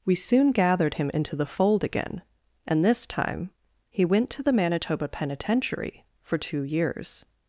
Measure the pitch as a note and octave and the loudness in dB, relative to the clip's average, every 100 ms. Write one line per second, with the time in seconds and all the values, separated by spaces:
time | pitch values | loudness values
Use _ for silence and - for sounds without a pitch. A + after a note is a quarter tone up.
0 | - F3+ - B3 C#4 B3 F3+ F3+ D#3 - | 2 2 4 4 6 4 2 2 0 0
1 | C#3+ D#3 D3+ C#3+ D3 - G3 G#3+ - - | -2 0 -2 -4 -4 0 2 2 0 -4
2 | - - _ _ _ _ - D#3+ F#3 A#3+ | -6 -10 _ _ _ _ -2 2 2 2
3 | - - - D3+ F3 _ _ _ _ - | -2 -4 -4 -4 -10 _ _ _ _ -2
4 | F3 G3+ B3 - C#4 A#3+ E3+ E3+ - D#3+ | 2 2 0 -2 2 2 2 -2 -2 -4
5 | D3 - D3 C#3 - A#3+ - - - - | -4 -6 -6 -6 -2 -2 -2 -6 -8 -10
6 | _ _ - D#3+ - D3 C#3 D#3 E3 - | _ _ -6 -6 -2 -4 -2 0 -2 -4
7 | - - - _ | -10 -12 -16 _